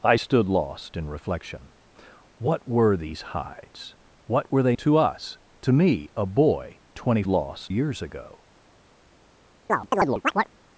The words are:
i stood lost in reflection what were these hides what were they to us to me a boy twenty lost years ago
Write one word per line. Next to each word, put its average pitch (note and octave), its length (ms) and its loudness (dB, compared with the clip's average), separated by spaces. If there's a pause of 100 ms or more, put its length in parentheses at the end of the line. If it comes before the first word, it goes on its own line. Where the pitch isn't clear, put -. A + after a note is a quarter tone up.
i A#2+ 120 6
stood A#2 340 4
lost D#2+ 480 -2
in D#2+ 140 -6
reflection D2+ 600 -8 (680)
what D3+ 300 -4
were A#2 280 4
these D#2 380 -8
hides - 600 -12 (320)
what A#2+ 240 -2
were C3+ 120 4
they B2 160 4
to D3+ 200 4
us - 400 -2 (240)
to B2+ 100 2
me C3 420 2
a G#2 120 -2
boy F#2+ 520 0 (160)
twenty A2+ 320 0
lost F#2 480 -2
years B2 340 -4
ago D2 400 -14 (2250)